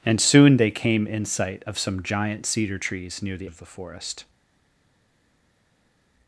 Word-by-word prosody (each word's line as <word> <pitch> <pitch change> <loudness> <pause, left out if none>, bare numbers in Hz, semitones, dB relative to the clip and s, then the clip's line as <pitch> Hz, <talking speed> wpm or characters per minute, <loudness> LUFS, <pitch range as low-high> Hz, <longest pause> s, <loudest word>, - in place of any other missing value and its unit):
And 110 -2 +1
soon 145 +3 +8
they 110 -3 +2
came 110 -1 -1
in 105 0 -6
sight 95 0 -5
of 105 -3 -10
some 95 -3 -4
giant 105 +3 -5
cedar 105 -4 -2
trees 90 -1 -8
near 95 -2 -8
the 95 +1 -14
of 85 -4 -18
the - - -20
forest. - - -12
105 Hz, 155 wpm, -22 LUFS, 95-110 Hz, -, soon